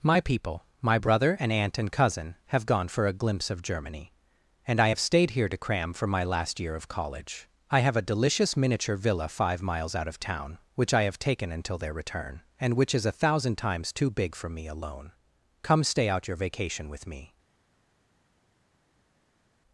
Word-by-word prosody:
My 165 +3 +7
people 115 - -3 0.2
my 115 -1 +5
brother 115 - +4
and 115 - +1
aunt 105 -2 +1
and 110 -4 -2
cousin 90 - +1
have 130 -5 0
gone 90 -4 +2
for 105 +4 -1
a 100 - +2
glimpse 100 -2 -2
of 90 -5 -6
Germany; 80 -4 -7 0.5
and 120 -1 0
I 110 -1 +7
have 110 - +2
stayed 175 0 +5
here 115 -6 +1
to 95 - -5
cram 85 -5 -2
for 110 - -2
my 95 -2 +1
last 85 -1 -2
year 80 -2 -4
of 80 - -9
college. - - -8 0.2
I 135 - +6
have 135 -1 +3
a 110 -2 0
delicious 145 - +3
miniature 115 -5 +2
villa 95 -7 0
five 90 +3 -1
miles 80 -3 -3
out - - -2
of - - -9
town, 75 +5 -6 0.2
which 125 -2 +1
I 110 - +6
have 100 -3 -2
taken 120 - -1
until 85 +2 -6
their 75 -1 -6
return, 80 - -8 0.2
and 120 -2 +1
which 135 +2 +3
is 115 -4 +1
a 105 - -1
thousand 150 - +2
times 90 -8 -2
too 140 -2 0
big 85 -5 -2
for 85 - -8
me 80 -1 -10
alone. 75 0 -11 0.5
Come 155 0 +5
stay 120 -5 +3
out 95 0 -2
your 90 - -4
vacation 85 -5 -4
with 75 +6 -13
me. 70 -6 -14
100 Hz, 195 wpm, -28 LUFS, 85-120 Hz, 0.5 s, My